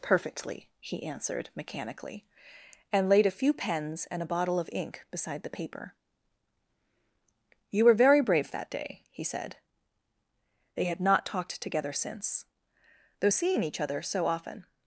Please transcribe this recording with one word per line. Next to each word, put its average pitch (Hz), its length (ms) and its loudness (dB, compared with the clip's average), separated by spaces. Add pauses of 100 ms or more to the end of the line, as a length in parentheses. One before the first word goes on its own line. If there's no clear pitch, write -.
"Perfectly," - 680 -2 (100)
he - 240 -8
answered - 520 -6
mechanically, - 680 -10 (680)
and 190 160 4
laid 202 180 8
a 190 60 4
few 277 220 2
pens 165 540 -4
and 175 140 -6
a 170 40 -4
bottle 180 340 0
of 165 140 -4
ink 185 380 -6
beside 175 320 -6
the - 60 -8
paper. - 460 -10 (1700)
"You 208 160 2
were 233 80 10
very 269 280 8
brave 185 300 2
that - 200 -6
day," - 400 -8
he - 140 -10
said - 340 -8 (1160)
they 180 120 -2
had 170 140 -6
not 190 260 2
talked - 340 -6
together 147 320 -4
since, - 540 -8 (760)
though 202 80 2
seeing 320 380 2
each 151 160 -4
other 143 200 -2
so 170 280 -2
often. 165 360 -6 (240)